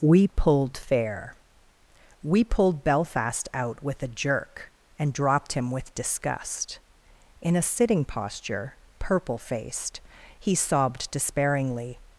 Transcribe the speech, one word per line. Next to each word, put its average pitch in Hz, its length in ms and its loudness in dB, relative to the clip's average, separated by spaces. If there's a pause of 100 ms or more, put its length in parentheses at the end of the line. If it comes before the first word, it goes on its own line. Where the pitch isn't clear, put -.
We 175 240 8
pulled 139 500 2
fair. 110 580 -2 (880)
We 196 200 4
pulled 190 400 2
Belfast 143 680 0
out 120 300 -6
with 139 180 -6
a 135 60 -6
jerk, - 640 -4 (260)
and 147 160 -2
dropped 143 400 0
him 123 160 -2
with 131 240 -8
disgust. - 880 -6 (600)
In 170 160 0
a 175 60 4
sitting 220 420 2
posture, 104 760 -8 (200)
purple 170 400 -2
faced, - 640 -8 (400)
he 190 160 0
sobbed 131 560 0
despairingly 135 880 -2 (200)